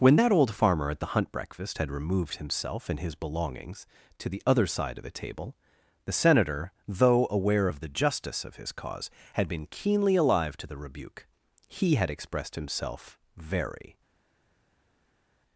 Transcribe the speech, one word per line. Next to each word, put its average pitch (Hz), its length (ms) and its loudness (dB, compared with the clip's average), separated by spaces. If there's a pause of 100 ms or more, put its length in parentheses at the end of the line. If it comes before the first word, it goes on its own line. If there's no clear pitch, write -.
When 131 160 10
that 233 160 6
old 139 240 4
farmer 82 340 2
at 76 120 -4
the - 120 -6
hunt 104 160 2
breakfast - 480 -8
had 76 140 -2
removed 80 460 -2
himself 76 520 -6
and 73 120 -2
his 82 140 -6
belongings 78 680 -6 (340)
to - 100 -6
the 92 180 -6
other 123 180 4
side 67 320 -4
of - 60 -14
the - 80 -10
table - 460 -10 (480)
the 101 80 -6
Senator, 90 580 2 (160)
though 123 420 4
aware 101 380 2
of 80 140 -2
the 78 80 -8
justice 73 580 -4
of - 120 -14
his - 140 -10
cause, - 380 -10 (300)
had 98 80 0
been 78 240 -6
keenly 202 460 2
alive 90 400 2
to - 100 -12
the 73 100 -10
rebuke. 69 500 -14 (420)
He 175 260 2
had 92 160 2
expressed - 460 -8
himself 71 600 -8 (200)
very 80 580 -6 (1600)